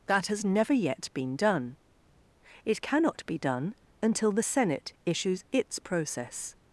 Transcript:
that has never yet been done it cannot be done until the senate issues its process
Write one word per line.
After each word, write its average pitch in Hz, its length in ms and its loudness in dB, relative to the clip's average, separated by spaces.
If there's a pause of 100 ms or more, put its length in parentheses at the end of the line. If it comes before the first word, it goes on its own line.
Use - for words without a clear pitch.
that 196 200 2
has 214 160 -2
never 208 300 4
yet 185 400 0
been 131 220 -2
done 139 420 0 (880)
it 220 160 0
cannot - 440 0
be 165 120 -4
done 135 380 -2 (260)
until 220 300 2
the 214 120 0
senate 220 520 0 (120)
issues 185 460 -2
its - 280 0
process - 760 -6 (180)